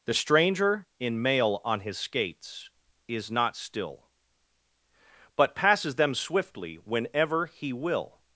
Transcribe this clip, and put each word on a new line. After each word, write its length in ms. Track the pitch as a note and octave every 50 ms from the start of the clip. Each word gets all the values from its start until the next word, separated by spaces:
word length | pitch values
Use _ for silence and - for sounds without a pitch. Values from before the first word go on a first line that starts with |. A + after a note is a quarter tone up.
| _
The 80 | - -
stranger 720 | - - - D3+ D#3 E3 F#3 F#3+ F3 G3+ G3+ G#3 G#3 F#3+ _ _ _
in 220 | B2+ A#2+ A#2 A2+
mail 400 | A#2+ C3 C3+ C3 A#2+ G#2+ G2+ - -
on 180 | A2+ A2 G2+
his 160 | F#2+ G#2+ F#2
skates 720 | - - - - B2+ G#2+ F2 D#2 _ - - - - - - _ _ _ _ _ _ _
is 220 | - A#2 A2+ G#2+ A2
not 260 | A2+ A#2+ A#2+ A2+ -
still, 520 | - - - - A2+ F#2+ D#2 C#2 - _ _ _ _ _ _ _ _ _ _ _ _ _ _ _ _ _ _ _ _ _ _ - - - _ _
But 200 | - C#3+ - -
passes 400 | - F#3 G3+ G#3 G3 - D#3 B2+
them 200 | B2+ D3+ C#3+ B2+
swiftly 600 | - - - D#3+ G3 F#3 - _ G#2+ F2+ E2 D#2+
whenever 720 | E2 _ G#2+ A2+ A#2 A#2+ - - D3 D#3+ D3+ D#3+ D#3+ E3+
he 260 | D#3+ _ - D3+ C#3 B2
will. 480 | A#2+ D3 F3 D#3+ G2+ D2+ - - _ _ _ _